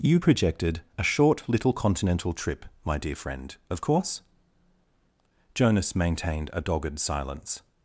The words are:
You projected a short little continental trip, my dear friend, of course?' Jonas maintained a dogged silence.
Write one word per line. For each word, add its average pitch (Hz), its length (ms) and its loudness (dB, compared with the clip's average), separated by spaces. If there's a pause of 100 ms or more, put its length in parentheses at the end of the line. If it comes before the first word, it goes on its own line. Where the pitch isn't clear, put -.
You 156 160 6
projected 87 640 2 (160)
a 98 40 -4
short - 460 2
little 120 240 2
continental 90 640 0
trip, - 320 -6 (180)
my 76 140 -2
dear 71 160 -6
friend, 67 420 -10 (140)
of 87 100 -4
course?' - 400 0 (1300)
Jonas 110 400 2
maintained 82 580 0
a 87 80 -4
dogged 76 400 -4
silence. 71 640 -6 (220)